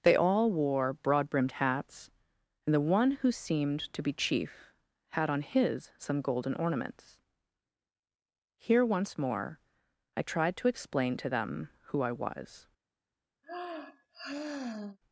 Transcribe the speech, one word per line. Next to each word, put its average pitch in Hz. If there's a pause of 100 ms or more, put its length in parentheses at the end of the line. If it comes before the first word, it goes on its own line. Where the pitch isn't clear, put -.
They 175
all 202
wore 139
broad 143
brimmed 131
hats, - (560)
and 151
the 147
one 196
who 262
seemed 147
to -
be 151
chief - (380)
had 156
on 143
his 147
some 143
golden 127
ornaments. - (1400)
Here 240
once 196
more 127 (580)
I -
tried 170
to -
explain 131
to -
them 131 (180)
who 143
I 120
was. - (2500)